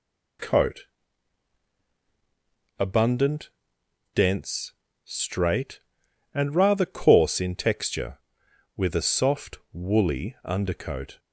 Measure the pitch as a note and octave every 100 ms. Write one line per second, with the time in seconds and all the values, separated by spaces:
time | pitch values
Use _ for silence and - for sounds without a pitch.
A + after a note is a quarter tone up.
0 | _ _ _ _ - A2+ C#2 - - _
1 | _ _ _ _ _ _ _ _ _ _
2 | _ _ _ _ _ _ _ - F#2+ A2
3 | A#2 B2 C#3 D3+ - _ _ _ _ _
4 | _ - F#2 G2 - - - _ _ _
5 | - - - - F2 G2 C3+ - _ _
6 | _ _ _ C#3+ C#3+ D#3 G3 G3 F#3 -
7 | - G2+ D#2+ - F#2 F2+ A#2 G#2+ - -
8 | A#1+ - _ _ _ _ _ - F#2 E2+
9 | - - C3 C#3+ - - _ F2 F2+ A2
10 | F#2 C2+ F#2 - - F#2+ F#2+ F2 - C2+
11 | C2+ - _